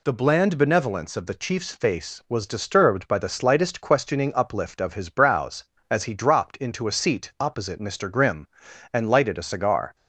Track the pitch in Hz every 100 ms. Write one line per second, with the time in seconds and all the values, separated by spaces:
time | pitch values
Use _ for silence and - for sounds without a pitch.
0 | - 113 131 160 196 156 139 175 131 95
1 | 78 - 90 98 - 185 - - 113 85
2 | - - _ 117 101 110 - 196 151 95
3 | - 101 95 - 123 147 180 - - 143
4 | - 139 139 131 120 104 87 - 92 104
5 | 87 - 139 92 67 - - _ _ 110
6 | 117 98 123 151 - - 127 - 110 -
7 | 180 113 - _ 147 120 95 82 104 -
8 | 98 117 135 80 73 _ - - - 120
9 | 110 127 123 87 - 92 101 80 - _